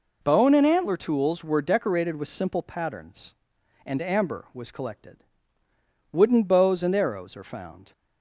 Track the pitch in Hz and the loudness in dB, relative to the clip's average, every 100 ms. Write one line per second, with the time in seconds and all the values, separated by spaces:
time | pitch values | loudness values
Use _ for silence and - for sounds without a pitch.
0 | _ _ - 160 262 294 294 349 339 180 | _ _ 2 4 6 6 4 2 0 -4
1 | - 147 143 170 160 151 143 220 220 175 | -2 0 0 -2 -2 -2 0 0 0 -2
2 | 170 156 147 - 190 175 - 175 165 104 | -2 -6 -10 -6 -4 -4 -6 -8 -8 -8
3 | 80 - - _ _ _ _ _ - 135 | -16 -20 -20 _ _ _ _ _ -8 -6
4 | - 196 180 98 - 123 117 - 127 104 | -2 0 -2 -6 -12 -14 -12 -10 -10 -10
5 | - - _ _ _ _ _ _ _ _ | -20 -20 _ _ _ _ _ _ _ _
6 | _ 156 220 240 185 185 190 185 175 196 | _ 2 4 4 4 4 4 2 0 0
7 | 165 98 92 104 95 117 87 85 98 _ | -2 -4 -12 -16 -12 -12 -12 -18 -20 _
8 | _ _ | _ _